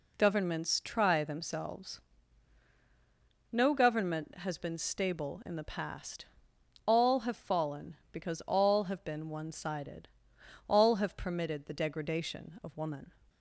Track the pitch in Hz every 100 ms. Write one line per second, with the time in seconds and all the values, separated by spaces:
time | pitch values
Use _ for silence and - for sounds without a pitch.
0 | _ - 208 202 180 165 165 - - -
1 | 202 160 151 151 165 160 160 - 190 -
2 | _ _ _ _ _ _ _ _ _ _
3 | _ _ _ _ _ 233 269 277 247 226
4 | 185 160 - - 185 165 170 165 - -
5 | 190 165 143 170 202 165 151 - 151 147
6 | - - - _ _ _ _ - - 226
7 | 247 262 233 220 - 180 151 143 165 160
8 | _ 170 175 165 - 190 202 208 185 190
9 | - 151 156 156 160 165 160 151 143 -
10 | - _ _ _ - - - 208 226 214
11 | 202 - 185 175 165 151 143 147 156 156
12 | 151 160 160 - - 160 160 156 156 139
13 | - _ _ _